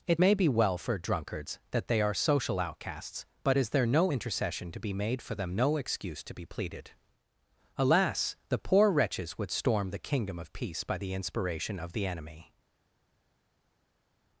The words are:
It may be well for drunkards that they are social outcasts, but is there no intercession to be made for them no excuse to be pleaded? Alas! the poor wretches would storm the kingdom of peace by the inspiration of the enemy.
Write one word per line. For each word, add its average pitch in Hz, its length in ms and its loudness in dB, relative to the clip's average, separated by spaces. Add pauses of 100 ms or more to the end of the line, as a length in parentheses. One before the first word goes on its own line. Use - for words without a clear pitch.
It 165 160 4
may 190 160 8
be 190 120 4
well 107 300 4
for 98 220 -2
drunkards 82 600 -4 (120)
that 120 160 0
they 113 140 2
are 104 120 2
social 131 460 0
outcasts, 85 680 -8 (180)
but 135 140 2
is 123 140 0
there 131 160 4
no 160 240 4
intercession 98 640 -2
to 101 60 -8
be 98 140 -2
made 107 280 -2
for - 140 -6
them 90 200 -2
no 139 220 2
excuse 92 460 -6
to - 100 -12
be 90 120 -10
pleaded? - 460 -8 (880)
Alas! 143 580 2 (140)
the 127 80 0
poor 202 340 4
wretches 110 460 0
would 101 140 -4
storm 101 400 2
the 90 80 -8
kingdom 98 380 -2
of - 140 -8
peace - 320 -6
by 95 140 -2
the 95 160 -2
inspiration 92 680 -2
of 85 140 -6
the 104 120 -2
enemy. 80 480 -8 (1900)